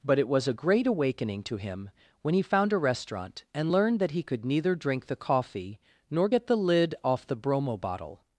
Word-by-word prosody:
But 140 Hz, -1 st, +3 dB
it 140 Hz, -, +3 dB
was 135 Hz, -1 st, +1 dB
a 135 Hz, -, +2 dB
great 190 Hz, -, +2 dB
awakening 130 Hz, -, -1 dB
to 115 Hz, -, -5 dB
him 100 Hz, -1 st, -9 dB, 0.3 s
when 150 Hz, +3 st, -1 dB
he 190 Hz, -, +5 dB
found 200 Hz, +2 st, +2 dB
a 205 Hz, -, +4 dB
restaurant 125 Hz, -, -3 dB
and 155 Hz, +3 st, -1 dB
learned 215 Hz, +5 st, +4 dB
that 185 Hz, -4 st, +1 dB
he 175 Hz, +3 st, -2 dB
could 125 Hz, -5 st, -5 dB
neither 155 Hz, +7 st, +1 dB
drink 140 Hz, -6 st, -3 dB
the 135 Hz, -, -4 dB
coffee 110 Hz, -8 st, -2 dB, 0.3 s
nor 175 Hz, +6 st, +2 dB
get 240 Hz, +2 st, +1 dB
the 240 Hz, -2 st, +4 dB
lid 170 Hz, -5 st, +3 dB
off 130 Hz, -1 st, 0 dB
the -, -, -3 dB
bromo 135 Hz, -1 st, -1 dB
bottle. 90 Hz, -5 st, -8 dB
140 Hz, 215 wpm, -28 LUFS, 120-185 Hz, 0.3 s, he